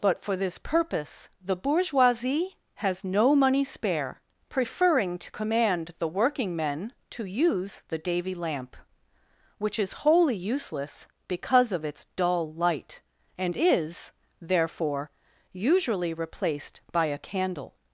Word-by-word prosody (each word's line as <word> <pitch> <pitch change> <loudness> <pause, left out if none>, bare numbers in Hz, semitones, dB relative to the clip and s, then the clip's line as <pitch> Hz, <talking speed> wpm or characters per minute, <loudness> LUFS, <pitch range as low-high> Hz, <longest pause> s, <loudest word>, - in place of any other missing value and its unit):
But 200 -3 +2
for 200 - -1
this 185 -1 -2
purpose 325 - -2
the 190 +1 -1
bourgeoisie 275 - +2 0.2
has 190 -2 -2
no 210 +9 +4
money 270 0 +5
spare, 270 - -3 0.3
preferring 255 - +2
to - - -12
command 215 -6 0
the 165 - 0
working 210 - 0
men 160 - -3 0.2
to 225 - -5
use 200 - 0
the 160 - -2
Davy 175 +3 -2
lamp, 145 - -5 0.8
which 215 +2 -1
is 200 -3 0
wholly 310 -4 +5
useless 190 - -4 0.2
because 245 +6 +3
of 170 -4 -2
its 150 -1 -7
dull 175 -3 +1
light, 170 -5 -1 0.4
and 180 -1 -1
is, 170 - +1 0.3
therefore, 160 -4 0 0.4
usually 205 - +2
replaced 160 -2 -3
by 165 -2 +3
a 145 -1 -2
candle. 185 -6 -4
185 Hz, 125 wpm, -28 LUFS, 165-250 Hz, 0.8 s, money